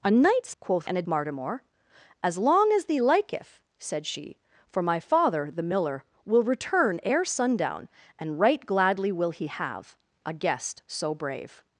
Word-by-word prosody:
"A 200 - +3
night's 380 - +5
quoth 180 -3 -2
and 185 - -2
a 180 - -1
Martimor. 150 - -4 0.6
"As 180 0 -1
long 350 - +5
as 410 -4 +3
thee 310 -5 0
liketh," 315 - +1 0.2
said - - -6
she, - - -7 0.3
"for 190 - -2
my 170 -2 0
father, 245 - +2
the 170 - -5
miller, 170 -7 -2 0.2
will 235 +3 +4
return 255 - +1
ere 320 +7 +2
sundown, 250 -8 -1 0.3
and 155 -1 -7
right 235 - +4
gladly 195 0 +2
will 175 -3 -1
he 160 -1 -7
have 150 - -7 0.3
a 155 - -5
guest 155 - -3
so 155 -2 -4
brave." 140 -3 -9
195 Hz, 165 wpm, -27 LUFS, 165-265 Hz, 0.6 s, night's